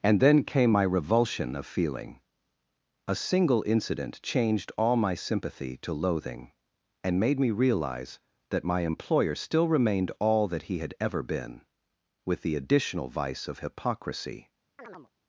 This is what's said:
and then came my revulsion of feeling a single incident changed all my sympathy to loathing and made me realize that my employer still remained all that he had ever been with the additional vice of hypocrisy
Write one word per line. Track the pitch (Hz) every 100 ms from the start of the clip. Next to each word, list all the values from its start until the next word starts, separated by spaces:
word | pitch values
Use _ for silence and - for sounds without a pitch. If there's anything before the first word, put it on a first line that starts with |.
and | 101 101
then | 135 151
came | - 139 123
my | 104
revulsion | 95 90 76 113 117 - 64 71
of | -
feeling | - 80 62 57 57 _ _ _ _ _ _ _ _ -
a |
single | 98 - 185 170 117 -
incident | 113 - 69 65 -
changed | - 135 113 107 - -
all | 113
my | 120 101
sympathy | 87 - 104 87 - 67 65
to | -
loathing | 76 90 82 65 62 64 _ _ _ _ _
and | 95 90
made | 113 139
me | 127
realize | 104 131 98 71 64 65 - _ _ _
that | 95
my | 87 90
employer | 82 80 - 156 92
still | 73 - 160 165
remained | 156 117 98 92 -
all | 107 110 104
that | 82
he | - 87
had | 80 -
ever | 107 90
been | 64 73 58 60 _ _ _ _ _ _
with | - 90
the | 85
additional | 76 67 143 - 87 65
vice | 67 69 67 -
of | 71
hypocrisy | 71 - 123 110 - 69 - 55 _ _ _ - 226 170 127 _